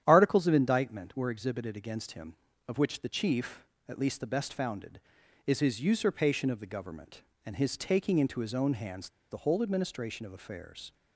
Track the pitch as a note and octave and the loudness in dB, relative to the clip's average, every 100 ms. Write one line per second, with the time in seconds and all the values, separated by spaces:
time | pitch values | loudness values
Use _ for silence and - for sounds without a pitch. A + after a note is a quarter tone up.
0 | - E3+ G#3 G3+ E3+ D3+ B2+ B2+ C3 G#2+ | 10 10 10 4 6 4 4 2 0 -8
1 | F2+ - B2+ A2 B2 A#2+ A2+ G#2 G#2+ A2 | -10 -6 -4 -4 -4 -4 -8 -8 -8 -8
2 | - F2+ D#2+ - _ _ - B2+ D3 - | -8 -12 -14 -16 _ _ -10 0 0 0
3 | A#2+ - G3+ B2 - - _ _ - - | -6 -2 2 2 -2 -12 _ _ -14 -4
4 | C3+ - A#2 C3 - - B2+ G2+ - - | -4 -4 -4 -4 -4 -6 -4 -6 -10 -20
5 | _ _ _ _ - C3+ C#3+ G#2+ D#3 A3 | _ _ _ _ -2 2 2 2 0 2
6 | F3 - D3+ C#3 C3+ A2+ G2+ G2+ F2+ D#2+ | 0 2 2 2 -2 -2 -6 -8 -8 -12
7 | D2 - _ _ - F#2+ C3+ - - F#3+ | -14 -20 _ _ -12 -2 -2 -2 0 0
8 | - F3 C3+ - A2+ B2+ C#3 A#2 G2+ F#2 | 2 2 2 -2 -4 0 0 -2 -6 -10
9 | - _ _ - C#3+ F3+ A3+ F#3+ F#3 - | -14 _ _ -4 -2 0 0 -2 -2 -6
10 | A2+ - A2 F#2 - F#2 D#2+ - - _ | -8 -8 -12 -12 -12 -12 -12 -16 -20 _
11 | _ | _